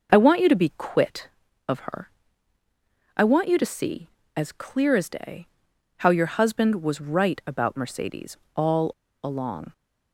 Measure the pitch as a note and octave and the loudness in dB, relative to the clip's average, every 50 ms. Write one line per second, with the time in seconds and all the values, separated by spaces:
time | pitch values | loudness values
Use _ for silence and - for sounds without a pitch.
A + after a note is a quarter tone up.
0 | _ _ - G#3+ G#3+ C#4+ E4+ - F4+ F4+ C#4+ F3 F3+ D3 _ - - - - D3+ | _ _ 6 8 8 6 6 6 4 4 4 4 2 0 _ -8 -14 -2 0 0
1 | C3+ - _ - - - _ _ _ _ _ _ _ - C3 - - - - - | 0 0 _ -18 -18 -18 _ _ _ _ _ _ _ -6 -6 -6 -6 -12 -12 -12
2 | F#3 _ _ _ _ _ _ _ _ _ _ _ _ _ _ _ _ _ _ _ | -14 _ _ _ _ _ _ _ _ _ _ _ _ _ _ _ _ _ _ _
3 | _ _ _ - G#3 G#3+ C4+ E4 F#4+ - F4 F4 - - - - - - - - | _ _ _ 0 2 4 4 2 2 0 0 0 0 -4 -4 -8 -6 -6 -6 -10
4 | E3+ _ _ _ _ _ _ - D3+ - - _ - - - C4 C#4 C#4+ C4+ G3+ | -14 _ _ _ _ _ _ -6 -6 -6 -8 _ -18 -6 -2 0 2 2 2 0
5 | E3 - - - - - - - E3+ _ _ _ _ _ _ _ _ _ _ _ | 0 -4 -10 -12 -12 -12 -14 -16 -18 _ _ _ _ _ _ _ _ _ _ _
6 | - F3+ F3+ E3 E3 D#3+ - - A3 A3+ G#3+ - A3+ A3 G#3+ F#3 D#3+ D3+ D3 D3 | 4 4 4 4 0 0 2 0 0 0 2 0 0 0 0 0 -2 -4 -4 -4
7 | D3 D3 D3+ F3+ G3 A3 - - _ - C#3+ - A#2+ A2+ - C3+ B2+ - - - | -6 -4 0 0 0 0 -2 -4 _ -8 -4 -2 -2 -2 -2 -4 -8 -8 -6 -8
8 | - G2 - - - - - _ _ _ _ - D#3 D#3+ D#3+ D#3+ D#3+ D#3 - _ | -8 -8 -8 -12 -16 -16 -18 _ _ _ _ -2 0 0 0 0 0 -2 -6 _
9 | _ _ _ _ - C#3+ C#3 C3+ B2+ B2 G2 D#2 D#2+ E2+ - _ _ _ _ _ | _ _ _ _ -10 -8 -6 -6 -6 -6 -8 -10 -12 -16 -18 _ _ _ _ _
10 | _ _ | _ _